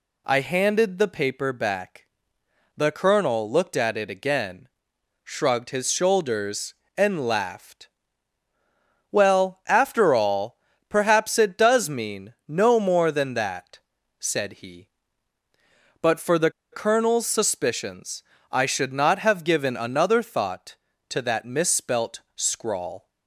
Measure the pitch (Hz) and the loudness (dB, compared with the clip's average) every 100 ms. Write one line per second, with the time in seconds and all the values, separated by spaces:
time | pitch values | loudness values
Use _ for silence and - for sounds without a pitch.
0 | _ _ - 139 127 180 202 214 226 180 | _ _ -2 -2 0 0 2 2 0 0
1 | 208 - 135 127 135 120 113 95 92 - | -2 0 -4 -2 -6 -2 -2 -2 -8 -20
2 | _ _ _ _ _ _ _ - 151 - | _ _ _ _ _ _ _ -2 -2 2
3 | 190 208 165 113 107 143 185 143 113 110 | 2 2 2 -2 0 0 0 -2 -2 -2
4 | 104 98 135 143 101 92 - _ _ _ | -8 -6 -4 -2 -4 -10 -20 _ _ _
5 | _ _ - - 143 120 123 135 123 - | _ _ -16 -2 0 0 -2 -6 -4 0
6 | 180 196 139 107 101 104 - _ _ - | 2 0 0 -4 -4 -8 -10 _ _ 0
7 | 208 175 120 107 92 92 - _ - _ | 0 0 -2 -2 -4 -12 -20 _ -20 _
8 | _ _ _ _ _ _ _ _ _ _ | _ _ _ _ _ _ _ _ _ _
9 | _ 202 196 190 190 180 - 208 269 233 | _ 4 6 4 2 -4 2 2 2 2
10 | 185 123 104 101 107 _ _ _ _ 208 | 4 4 2 -2 -6 _ _ _ _ 0
11 | 208 214 220 - 214 180 226 254 156 135 | 4 2 2 0 0 4 4 4 0 -6
12 | 107 101 98 _ - 156 226 233 196 180 | -6 -8 -14 _ -8 0 4 4 2 2
13 | 165 147 135 120 104 90 _ - _ _ | 2 0 -2 -2 -4 -6 _ -20 _ _
14 | _ _ - 123 101 104 95 87 95 _ | _ _ -6 -4 -6 -10 -18 -20 -20 _
15 | _ _ _ _ _ _ _ _ _ _ | _ _ _ _ _ _ _ _ _ _
16 | 165 160 - 170 160 _ _ - 214 220 | 0 0 0 2 2 _ _ -6 0 2
17 | 226 233 220 - 208 - 131 - 104 92 | 2 0 0 -2 -2 0 -4 -4 -10 -12
18 | - - _ _ _ 127 135 - 131 135 | -14 -16 _ _ _ -2 0 -2 -4 0
19 | 151 185 214 190 156 160 135 117 117 135 | 0 2 0 0 0 0 0 -4 -4 0
20 | 185 226 220 127 101 92 - - _ _ | 2 0 0 -4 -4 -6 -16 -20 _ _
21 | _ 143 120 110 120 127 175 - - 123 | _ -6 -2 -4 -4 -2 0 -2 -2 -2
22 | 113 - _ - - - 113 95 90 92 | -2 -8 _ -6 -6 -4 -6 -6 -6 -12
23 | _ _ | _ _